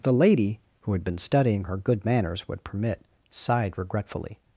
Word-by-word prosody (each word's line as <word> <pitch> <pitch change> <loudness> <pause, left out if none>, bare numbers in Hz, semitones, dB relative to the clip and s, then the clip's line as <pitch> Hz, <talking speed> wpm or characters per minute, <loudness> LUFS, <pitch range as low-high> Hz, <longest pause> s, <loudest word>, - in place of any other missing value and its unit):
The 130 - +4
lady, 125 - +5 0.2
who 105 - -3
had 90 -3 -2
been 90 -2 -4
studying 110 -2 +3
her 95 +1 -5
good 105 +1 0
manners 105 -6 0
would - - -9
permit, 110 +3 -4 0.3
sighed 120 -7 0
regretfully. 100 +3 -6
105 Hz, 170 wpm, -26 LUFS, 95-120 Hz, 0.3 s, lady